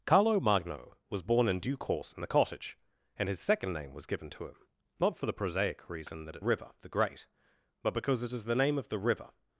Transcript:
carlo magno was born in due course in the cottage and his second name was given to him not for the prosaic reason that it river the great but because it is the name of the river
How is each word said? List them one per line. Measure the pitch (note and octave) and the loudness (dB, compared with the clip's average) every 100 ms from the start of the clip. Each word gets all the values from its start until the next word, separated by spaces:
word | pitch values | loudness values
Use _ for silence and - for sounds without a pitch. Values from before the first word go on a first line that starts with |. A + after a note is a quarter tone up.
carlo | - F3 A3 G#3+ | 6 6 6 4
magno | A#2+ G2 E2 C#2+ B1 - _ | 4 4 2 -8 -10 -20 _
was | G2 | -6
born | E2+ A#2+ A#2 | 2 4 4
in | F#2 | 2
due | B2 C#3 | -2 -4
course | - D#2+ - | -2 -2 -4
in | - | -10
the | F2 | 0
cottage | D3 B2 - - - _ _ _ - | 2 2 -2 -12 -14 _ _ _ -6
and | G#2+ | -4
his | F#2+ | -2
second | - G#3 F#2+ | 0 0 0
name | E2 C#2+ | -4 -6
was | C#2 - | -12 -6
given | F#2+ D2+ | -6 -6
to | - D#2 | -10 -12
him | B1+ _ _ _ _ | -12 _ _ _ _
not | F#3+ - | -2 0
for | A#2+ | -6
the | |
prosaic | - G2 F2 G2+ - - | -2 -2 0 0 -2 -10
reason | E2 D#2 E2 | -10 -8 -10
that | D#2 - | -10 -4
it | |
river | G#2+ G#2+ - _ | -2 -2 -4 _
the | - | -4
great | G2+ G#2+ - - _ _ _ _ _ | 0 0 -2 -20 _ _ _ _ _
but | A2 | -2
because | G#2 B2+ B2+ | 0 0 0
it | A#2 | -2
is | A#2+ | -6
the | G#2+ A#2 | -2 0
name | C#3 D3 | 2 0
of | - | -2
the | G#2+ | 0
river | G#2+ G#2 - _ _ | 2 0 -4 _ _